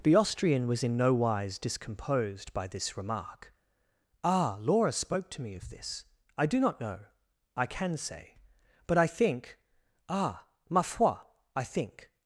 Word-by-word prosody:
The 155 - +8
Austrian 170 - +4
was 120 +1 0
in 120 -1 +1
no 125 +1 +6
wise 105 -5 +1
discomposed 110 -2 -3
by 95 - -4
this 95 0 -4
remark. 105 +2 -7 0.7
"Ah, 175 - +3
Laura 215 - +4
spoke 185 +1 -1
to - - -8
me 110 -6 -8
of 90 - -13
this. - - -8 0.3
I 145 - +4
do 255 +11 +2
not 260 - +2
know; 105 -3 -7 0.5
I 125 - +2
can 175 +5 -3
say. - - -9 0.5
But 170 - +3
I 170 -1 +8
think, 165 - 0 0.5
ah, - - -2 0.2
ma - - +5
foi, - - +3 0.4
I - - 0
think." - - -6
125 Hz, 155 wpm, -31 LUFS, 105-170 Hz, 0.7 s, The